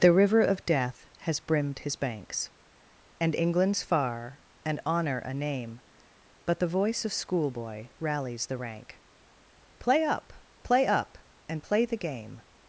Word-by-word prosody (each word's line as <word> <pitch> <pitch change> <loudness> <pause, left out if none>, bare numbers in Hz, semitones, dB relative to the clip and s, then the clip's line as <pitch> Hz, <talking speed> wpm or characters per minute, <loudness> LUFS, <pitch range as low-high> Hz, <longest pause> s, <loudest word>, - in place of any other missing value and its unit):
The 180 - +11
river 200 +5 +7
of 195 -3 +2
death 130 -6 +1
has 160 -2 -1
brimmed 145 -3 0
his 145 -1 -3
banks, 115 -8 -3 0.7
And 165 -2 +2
England's 180 +4 +3
far, 130 -4 -1 0.2
and 155 -1 -1
Honour 160 -6 +1
a 130 +1 -6
name, 130 -5 -4 0.6
But 170 - +1
the 180 - +2
voice 200 +7 +1
of 220 - -2
schoolboy 120 - -2
rallies 140 -7 -2
the 130 - -5
rank, 115 -4 -10 0.8
"Play 275 +6 +4
up! 295 - -1 0.3
play 255 +1 +5
up! - - +1 0.3
and 155 -2 -5
play 210 +8 +3
the 235 -1 -2
game!" 130 - -7
150 Hz, 145 wpm, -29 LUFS, 125-180 Hz, 0.8 s, The